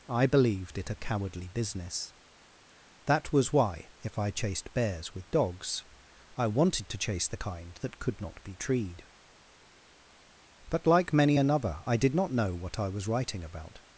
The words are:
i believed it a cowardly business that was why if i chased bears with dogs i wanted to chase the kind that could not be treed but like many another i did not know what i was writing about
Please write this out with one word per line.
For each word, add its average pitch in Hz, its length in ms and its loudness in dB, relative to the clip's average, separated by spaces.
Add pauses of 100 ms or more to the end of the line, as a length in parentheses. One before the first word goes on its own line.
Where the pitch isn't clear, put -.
i 127 200 4
believed 113 500 4
it 95 120 -6
a 107 60 -4
cowardly 90 540 -4
business 95 640 -6 (920)
that - 280 2
was 139 180 4
why 107 380 2 (120)
if - 180 -6
i 104 120 2
chased - 420 -4
bears 98 420 -2
with 90 160 -10
dogs 95 540 -2 (520)
i 123 100 0
wanted 139 420 2
to - 80 -6
chase 98 320 -2
the - 100 -6
kind 87 480 -8
that - 160 -6
could - 220 -4
not - 220 -8
be 95 140 -12
treed 101 480 -2 (1700)
but - 160 0
like 170 260 6
many 147 260 6
another 139 500 2
i 120 100 2
did 131 180 4
not 175 180 2
know 107 220 0
what 87 240 -6
i 104 100 -2
was 98 200 -4
writing 110 360 -2
about 80 380 -14 (160)